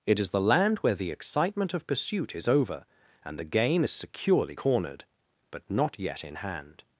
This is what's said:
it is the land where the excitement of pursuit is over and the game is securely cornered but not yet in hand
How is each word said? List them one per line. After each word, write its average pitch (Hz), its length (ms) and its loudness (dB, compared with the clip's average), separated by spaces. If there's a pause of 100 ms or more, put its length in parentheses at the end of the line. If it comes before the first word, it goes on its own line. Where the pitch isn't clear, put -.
it 104 140 4
is 98 120 0
the 98 100 2
land 180 380 4
where 113 160 2
the 87 160 -4
excitement 180 600 -2
of 175 140 -6
pursuit 151 480 -4
is 85 120 -2
over 110 380 2 (380)
and 76 140 -10
the 80 60 -6
game 120 400 2
is 117 100 0
securely 95 640 0
cornered 87 520 0 (460)
but - 180 -10
not 131 300 0
yet 85 240 -6
in 76 140 -12
hand 76 480 -10 (160)